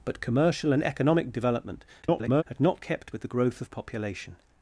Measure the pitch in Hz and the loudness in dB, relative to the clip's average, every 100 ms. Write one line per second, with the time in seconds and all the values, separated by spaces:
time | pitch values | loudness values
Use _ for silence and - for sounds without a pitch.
0 | - - - 120 165 165 156 139 151 - | -6 -6 0 2 2 2 2 2 0 0
1 | 135 170 127 117 123 120 101 - - - | 2 4 0 -2 0 0 -4 -12 -14 -6
2 | - 170 - 139 - - 151 - - 160 | -2 0 2 2 2 2 2 2 -4 -6
3 | - 113 - 120 123 - 123 - - 113 | -6 -10 -4 0 0 0 -10 -10 -8 -6
4 | 104 92 - 92 _ _ | -6 -8 -12 -18 _ _